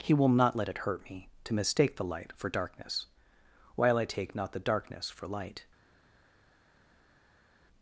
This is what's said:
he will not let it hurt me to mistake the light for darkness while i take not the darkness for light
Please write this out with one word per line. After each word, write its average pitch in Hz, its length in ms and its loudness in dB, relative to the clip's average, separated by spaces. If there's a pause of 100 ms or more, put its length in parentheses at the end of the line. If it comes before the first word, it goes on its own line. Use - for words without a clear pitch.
he 160 100 4
will 139 160 6
not 123 260 6
let 104 140 0
it 90 100 -8
hurt 95 240 -4
me 92 260 -14 (140)
to - 100 -4
mistake 110 440 2
the - 60 -4
light 87 320 -6
for - 140 -6
darkness - 560 -6 (720)
while 120 220 4
i 117 80 2
take - 300 -6
not 98 160 -4
the - 80 -8
darkness 92 500 -2
for - 180 -12
light 98 380 -8 (2250)